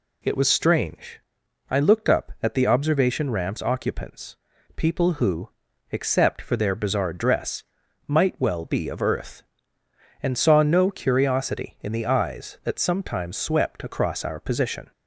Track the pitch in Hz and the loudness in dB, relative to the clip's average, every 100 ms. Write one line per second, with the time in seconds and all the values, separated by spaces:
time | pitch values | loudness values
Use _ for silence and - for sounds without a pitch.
0 | _ _ - - 135 - 165 160 85 - | _ _ -4 0 0 2 2 2 0 -6
1 | - - _ _ _ _ _ 139 156 220 | -18 -18 _ _ _ _ _ 2 4 4
2 | - 78 - - 113 - 110 127 151 143 | 4 2 0 -4 -2 0 2 2 2 2
3 | 127 - 143 107 90 104 117 127 110 - | 0 0 -2 -2 -2 -2 -2 -2 -2 -4
4 | - - - - _ _ _ - 160 160 | -6 -10 -18 -18 _ _ _ -2 -2 2
5 | 175 160 110 82 101 _ _ _ _ 107 | 0 2 0 0 -8 _ _ _ _ -8
6 | - - 143 - - 113 104 98 104 101 | -2 2 2 0 -4 0 0 0 0 0
7 | 92 87 123 110 - - _ _ _ _ | -2 0 0 0 -2 -12 _ _ _ _
8 | - 147 190 - 123 87 82 107 76 82 | 0 2 2 0 -2 0 -2 -4 -4 -2
9 | 107 98 - - _ _ _ _ _ _ | 0 0 -4 -18 _ _ _ _ _ _
10 | _ _ 135 127 - 151 151 175 185 - | _ _ -4 0 6 6 6 4 2 0
11 | - 127 139 131 - - - _ 110 113 | 0 2 2 0 -2 -6 -6 _ -6 -4
12 | 110 127 82 64 - - 117 - - 185 | 0 0 0 -6 -14 -8 -6 -2 -2 -2
13 | - 101 87 - - 156 104 - 117 - | -2 -4 -4 -6 -2 0 0 -4 -10 -2
14 | 95 78 - 78 - 127 123 - - _ | -2 -2 -6 -6 -4 -2 -2 -4 -12 _